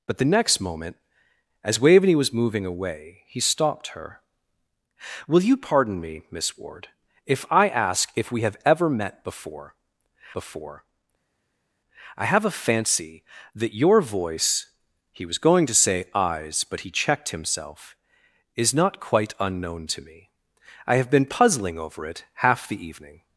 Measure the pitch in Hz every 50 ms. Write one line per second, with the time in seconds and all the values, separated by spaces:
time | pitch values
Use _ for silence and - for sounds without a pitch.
0 | _ - 113 - 131 143 185 226 233 - - - 98 90 82 80 80 90 - _
1 | _ _ _ _ _ _ _ _ _ _ _ _ - - 113 110 123 151 180 190
2 | 185 190 170 147 135 - 117 117 120 117 104 107 95 92 87 87 95 90 78 76
3 | 76 82 90 _ _ _ - 127 - - - - 160 151 - - - - - 82
4 | 78 - - - _ _ _ _ _ _ _ _ _ _ _ _ _ _ _ _
5 | - - - - - - 151 180 185 226 269 262 - - 160 139 131 110 98 87
6 | 82 80 80 78 - _ - 85 - - - - - 76 76 - - - _ _
7 | _ _ _ _ _ - 135 - - - 160 180 208 196 - 123 107 92 92 -
8 | - - _ 120 113 - 123 117 113 107 101 - _ 143 160 160 175 160 139 110
9 | 104 92 - _ _ 92 - - - 80 78 73 73 - _ _ _ _ _ _
10 | _ _ _ _ - - - 92 - - - 80 78 73 73 73 _ _ _ _
11 | _ _ _ _ _ _ _ _ _ _ _ _ _ _ _ _ _ _ _ -
12 | - - - - 101 - 185 214 208 208 - - - - 113 113 107 - - -
13 | 85 80 82 80 _ _ - - - - _ 104 113 110 - 104 139 180 214 226
14 | 165 117 104 95 87 82 80 78 - - - - - _ _ _ _ _ _ _
15 | _ _ _ - 90 85 82 - - 156 175 180 165 123 110 - - 107 95 90
16 | 87 _ - 101 95 87 82 78 78 78 78 - - _ 92 87 - 90 - -
17 | - - 147 - - - - 82 80 - - 87 76 71 76 - - - - _
18 | _ _ _ _ _ _ _ _ _ _ _ - 117 117 135 151 175 196 - -
19 | - - - 107 107 - - - 98 95 92 90 90 85 85 85 80 78 - -
20 | 71 80 78 85 _ _ _ _ _ _ _ _ _ - - - - - 123 131
21 | 127 123 147 139 135 - - - 233 233 175 123 98 90 82 80 80 80 - 85
22 | 78 80 85 - - _ _ - - 123 123 - - - 110 95 87 82 78 -
23 | 76 73 73 78 _ _ _